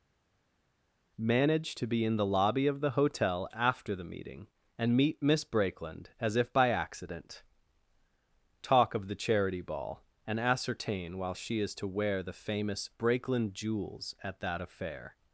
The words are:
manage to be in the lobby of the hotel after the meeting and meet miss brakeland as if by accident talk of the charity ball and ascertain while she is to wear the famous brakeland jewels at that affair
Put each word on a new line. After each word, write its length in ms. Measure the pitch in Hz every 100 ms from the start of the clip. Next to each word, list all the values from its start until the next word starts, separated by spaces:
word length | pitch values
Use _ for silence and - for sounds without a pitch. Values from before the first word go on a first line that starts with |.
| _ _ _ _ _ _ _ _ _ _ _ -
manage 580 | 113 120 143 160 160 -
to 100 | 117
be 180 | 117
in 120 | 113 110
the 100 | 98
lobby 400 | 95 101 127 139
of 140 | 139
the 100 | 143
hotel 580 | 135 147 - 98 90 92
after 420 | 113 123 - -
the 80 | 92
meeting 460 | 87 87 71 67 104 _ _ -
and 200 | 117 120
meet 260 | 147 -
miss 220 | 143 151
brakeland 640 | - 110 95 - 80 82 90 _
as 160 | 113
if 180 | 110 120
by 180 | 131 123
accident 720 | 101 78 - 87 82 - - _ _ _ _ _ _ _ _ _ _ _ _
talk 320 | - 131 110
of 120 | 110 98
the 80 |
charity 460 | 101 - 107 95 90
ball 420 | 87 76 57 - _ _ -
and 140 | 110
ascertain 760 | 123 127 - 113 - 98 85 92
while 180 | 92
she 260 | 90 - 113
is 140 | 101 -
to 100 | 101
wear 360 | 95 104 98
the 100 | 92
famous 560 | - - 104 104 98 - _
brakeland 540 | 117 123 127 123 110
jewels 640 | 98 107 107 87 - - -
at 180 | 98 -
that 200 | 95 85
affair 540 | 87 - 90 67 58 _ _